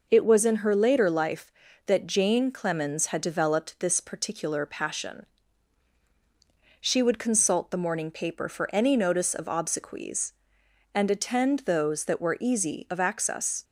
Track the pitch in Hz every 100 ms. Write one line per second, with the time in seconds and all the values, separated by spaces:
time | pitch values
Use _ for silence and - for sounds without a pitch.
0 | _ 226 214 220 226 220 208 202 226 277
1 | 190 160 156 160 - _ - _ - 196
2 | 175 - 190 240 262 254 202 165 143 151
3 | - 165 175 160 156 156 - - 180 -
4 | - - - - 156 151 147 - 156 -
5 | 95 - - _ _ _ _ _ _ _
6 | _ _ _ _ _ _ _ _ - 254
7 | 240 233 233 214 - 180 - 180 170 165
8 | 160 - 170 165 180 - 170 196 254 269
9 | 180 175 175 - 160 165 165 - - -
10 | - - - _ _ _ _ _ _ 208
11 | 202 202 - 247 262 277 - 165 151 151
12 | - 170 170 - 247 240 180 - - 180
13 | 185 - - - - - -